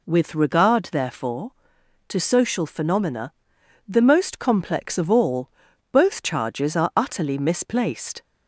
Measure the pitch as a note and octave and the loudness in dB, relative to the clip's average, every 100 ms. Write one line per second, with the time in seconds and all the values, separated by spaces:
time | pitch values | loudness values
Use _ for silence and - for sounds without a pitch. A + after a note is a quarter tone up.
0 | - E3 D#3+ D#3 D3+ E3 G3+ A#3+ F3 D3+ | 2 0 0 0 2 4 4 2 0 -4
1 | B2+ - B2+ A#2+ A#3+ _ _ _ _ _ | -4 -6 -6 -6 -10 _ _ _ _ _
2 | _ F#3+ - B3 A#3+ - D#3 - D#3 G3 | _ -6 0 2 2 -2 -6 -4 -2 0
3 | F#3+ A#2 A#2+ _ _ _ _ _ - G#3 | -2 -6 -10 _ _ _ _ _ -2 4
4 | B3 D#4+ - - - G#3 - E3 - - | 6 4 2 -4 0 0 0 -6 -4 -4
5 | D#3+ A#3 E3+ B2+ B2+ _ _ _ _ F3 | 2 2 2 -2 -6 _ _ _ _ 2
6 | F#4+ - - D3+ A2+ - C#3+ E3 D#3+ - | 2 0 -6 -2 -4 -2 -2 0 0 0
7 | C4+ - D3+ C#3 C#3 F3 - A#3+ G#3 A#2 | -2 -4 -4 0 -2 -2 -4 -2 -2 -6
8 | - - _ _ | -12 -14 _ _